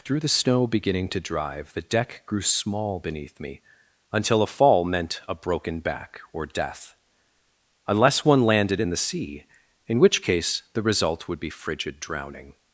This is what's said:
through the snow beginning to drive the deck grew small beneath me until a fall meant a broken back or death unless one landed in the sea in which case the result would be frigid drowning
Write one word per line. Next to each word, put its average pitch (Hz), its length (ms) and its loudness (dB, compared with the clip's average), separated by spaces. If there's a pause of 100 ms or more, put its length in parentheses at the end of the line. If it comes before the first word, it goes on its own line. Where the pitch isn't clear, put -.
through 147 180 -2
the 156 60 -2
snow 127 380 4
beginning 95 440 0
to - 100 -4
drive 76 540 -6
the 82 80 -6
deck - 440 -2
grew 104 160 -4
small 104 580 0
beneath 78 420 -10
me 71 220 -12 (520)
until 107 280 4
a 101 60 4
fall 113 380 6
meant 87 420 -2
a 95 80 -6
broken 82 460 -4
back - 400 -8 (100)
or 78 140 -6
death - 500 -8 (920)
unless 113 360 2
one 139 220 6
landed 101 340 4
in 98 120 -2
the 85 60 -2
sea 73 480 -6 (420)
in 113 120 0
which 196 240 4
case - 400 -2 (120)
the 113 80 -4
result 98 460 0
would 82 120 -6
be 80 80 -8
frigid 76 540 -8
drowning 71 540 -10 (180)